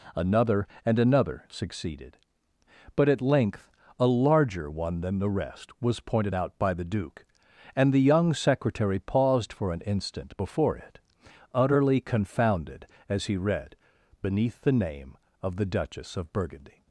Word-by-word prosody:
Another 100 +4 +2 0.2
and 115 0 +3
another 125 +1 +3
succeeded; 70 -3 -9 0.8
but 145 - +4
at 140 -2 +4
length 130 -5 +2 0.3
a 125 - +5
larger 125 - +3
one 85 +2 -5
than 95 +2 -3
the 100 +1 0
rest 100 -1 -6
was 120 -1 0
pointed 105 -4 -1
out 90 -2 -3
by 95 -2 +2
the 90 0 -6
duke, 95 +1 -6 0.5
and 135 +1 +5
the 135 - +6
young 160 +4 +6
secretary 115 -8 0
paused 130 +2 +2
for 95 -5 -4
an 85 - -7
instant 100 -3 -6
before - - 0
it, - - -20 0.5
utterly 135 +1 +4
confounded 105 - -1 0.2
as 100 -3 -2
he 105 - -1
read 100 +2 -3 0.5
beneath 105 +4 -1
the 145 - +2
name 70 - -2 0.3
of 95 -1 -5
the 105 - -1
Duchess 90 - -5
of - - -7
Burgundy. - - -7
105 Hz, 150 wpm, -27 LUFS, 95-130 Hz, 0.8 s, the